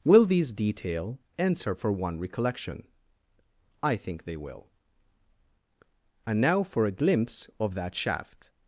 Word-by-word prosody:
Will 225 +2 +11
these 175 - +3
detail 105 0 -3 0.2
answer 175 - +1
for 105 +3 -1
one 90 -4 -3
recollection? 120 +8 -4 1.0
I - - +3
think 85 -3 -9
they 85 -2 -8
will. 75 -1 -12 1.6
And 110 -1 0
now 180 +9 +5
for 145 - 0
a 105 - +1
glimpse 110 +4 +1
of 105 -4 -1
that 90 -2 -5
shaft." - - -4
110 Hz, 130 wpm, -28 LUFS, 90-130 Hz, 1.6 s, Will